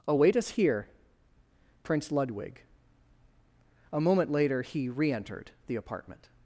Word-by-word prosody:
"Await 150 - +6
us 240 - +1
here, 105 - +2 1.0
Prince 155 -1 -1
Ludwig." 130 -8 -3 1.3
A 150 - 0
moment 175 -1 +4
later 145 -3 +2
he 125 0 -4
re 145 +4 +1
entered 110 -7 -7 0.2
the - - -3
apartment. - - -10
145 Hz, 120 wpm, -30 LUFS, 130-155 Hz, 1.3 s, Await